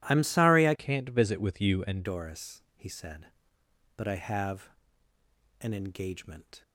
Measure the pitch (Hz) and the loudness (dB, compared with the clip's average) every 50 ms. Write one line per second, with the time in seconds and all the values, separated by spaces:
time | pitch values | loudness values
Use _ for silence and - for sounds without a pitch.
0 | - - 139 151 147 - - 180 170 165 165 160 160 156 147 - - - 143 135 | 0 2 2 2 2 2 4 6 6 8 8 8 6 4 2 0 -2 -4 -4 -4
1 | 127 120 120 120 113 101 107 - 104 98 - - 101 98 95 95 92 98 95 95 | -4 0 2 2 2 2 2 -2 -2 -4 -2 2 2 2 2 2 0 -4 -4 -4
2 | 90 98 92 87 82 80 76 - - - - - _ _ _ _ - 95 - - | -4 -6 -6 -6 -8 -10 -12 -12 -14 -16 -18 -20 _ _ _ _ -14 -14 -14 -12
3 | - 82 78 76 80 - _ _ _ _ _ _ _ _ _ _ _ _ _ - | -12 -14 -14 -14 -18 -20 _ _ _ _ _ _ _ _ _ _ _ _ _ -6
4 | 113 104 98 90 - - 107 101 98 98 98 95 - - _ _ _ _ _ _ | -4 -4 -4 -4 -4 -4 -2 -2 -2 -2 -4 -8 -10 -20 _ _ _ _ _ _
5 | _ _ _ _ _ _ _ _ _ _ _ _ - 117 107 98 98 95 92 - | _ _ _ _ _ _ _ _ _ _ _ _ -8 -6 -6 -6 -8 -8 -8 -8
6 | 95 92 92 - - - 80 80 - _ - - _ _ | -6 -6 -8 -8 -12 -16 -18 -18 -18 _ -20 -20 _ _